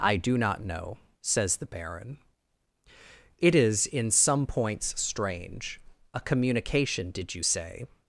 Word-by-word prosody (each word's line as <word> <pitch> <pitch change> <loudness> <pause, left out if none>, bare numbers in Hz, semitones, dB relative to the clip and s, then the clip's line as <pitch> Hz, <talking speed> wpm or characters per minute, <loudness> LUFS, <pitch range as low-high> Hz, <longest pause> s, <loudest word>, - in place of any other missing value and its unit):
'I 100 - +3
do 125 +8 0
not 105 -3 -1
know,' 85 -2 -9 0.2
says - - +2
the - - -11
baron. 85 - -12 1.2
'It 175 0 +5
is 110 -8 +5
in 120 -7 -3
some 140 +6 +6
points 110 -5 -3
strange. 95 -5 -5 0.3
A - - -5
communication, 125 -5 -1
did 90 -1 -8
you 85 - -10
say! - - -1
110 Hz, 135 wpm, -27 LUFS, 90-125 Hz, 1.2 s, some